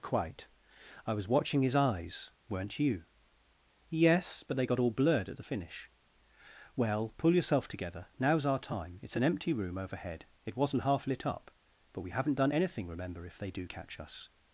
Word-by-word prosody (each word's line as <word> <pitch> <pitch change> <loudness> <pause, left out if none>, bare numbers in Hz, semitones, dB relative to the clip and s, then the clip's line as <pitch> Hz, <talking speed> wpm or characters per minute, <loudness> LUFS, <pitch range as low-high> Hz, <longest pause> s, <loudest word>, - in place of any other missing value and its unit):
"Quite. - - -3 0.6
I 110 - 0
was 105 -3 -4
watching 140 +3 +4
his 130 0 +3
eyes 120 -12 +1 0.2
weren't 100 +8 -5
you?" 130 - +2 0.8
"Yes 165 +2 +5
but - - -5
they 130 - +3
got 125 0 +1
all 125 -1 +5
blurred 135 - +3
at - - -9
the - - -12
finish." - - -7 0.9
"Well, 110 -1 0
pull 165 +2 +5
yourself 150 -7 +3
together; 85 +1 -8
now's 145 +3 +4
our 135 -1 +3
time! 90 -6 -7
It's - - -6
an 120 - +3
empty 165 +1 +2
room 95 - -2
overhead; 90 -3 -8 0.2
it - - -8
wasn't 135 -1 +1
half 140 0 +2
lit 135 -2 -3
up. - - -4 0.4
But 95 - -8
we 90 - -9
haven't 135 +4 0
done 135 +1 +4
anything, 150 - 0
remember, 85 0 -9
if 90 - -15
they 100 - -6
do 95 -1 -7
catch - - -10
us." - - -10
125 Hz, 185 wpm, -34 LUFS, 95-145 Hz, 0.9 s, Yes